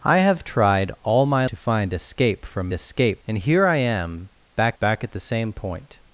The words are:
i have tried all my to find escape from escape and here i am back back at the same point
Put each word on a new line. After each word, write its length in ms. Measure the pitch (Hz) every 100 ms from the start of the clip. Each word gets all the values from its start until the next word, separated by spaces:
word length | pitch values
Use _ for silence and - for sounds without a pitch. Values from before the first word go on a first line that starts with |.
i 140 | - 175
have 240 | 190 175
tried 480 | - - 101 98 98 -
all 240 | 110 117 139
my 180 | 135 131
to 100 | 101
find 380 | - 110 98
escape 520 | 85 - - 123 92 -
from 280 | - 92
escape 520 | 90 - - 120 92 -
and 120 | 110
here 280 | 95 175 190
i 100 | 156
am 520 | 123 107 85 82 98 _ _ -
back 220 | 113 -
back 240 | 104 110
at 100 | 117
the 80 | 98
same 300 | - 113 110
point 460 | - 95 87 - - _